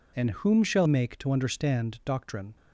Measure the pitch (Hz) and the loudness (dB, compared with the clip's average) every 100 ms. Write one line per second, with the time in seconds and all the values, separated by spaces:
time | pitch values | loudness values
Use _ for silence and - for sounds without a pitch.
0 | _ 127 123 - 202 220 208 196 165 139 | _ -4 -4 0 2 4 4 2 4 2
1 | 123 - 139 135 127 - 147 127 113 - | 0 -4 -2 0 -2 -2 -2 0 -4 -8
2 | - 131 - 104 98 113 _ | -6 -6 -6 -12 -12 -18 _